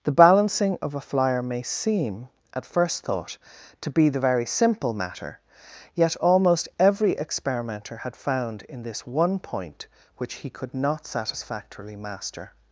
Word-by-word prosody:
The 150 - +1
balancing 190 +4 +7
of 145 - -5
a 140 - -4
flyer 130 -2 0
may 125 0 -4
seem, 130 - -2 0.3
at 130 - -5
first 175 -1 0
thought, - - -4 0.4
to - - -5
be 155 0 +5
the 140 -1 -2
very 125 -2 +2
simple 215 - +1
matter, 90 -4 -7 0.5
yet 165 -1 +3
almost 180 -1 +4
every 200 +3 +5
experimenter 120 -7 -4
had 120 +1 -8
found 120 -7 -3
in 125 -3 -13
this 115 -2 -7
one 170 +9 +1
point 90 - -9 0.3
which - - -6
he - - -9
could 130 0 -10
not 145 +3 -2
satisfactorily 105 -1 -7
master. 100 -2 -9
135 Hz, 150 wpm, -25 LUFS, 120-175 Hz, 0.5 s, balancing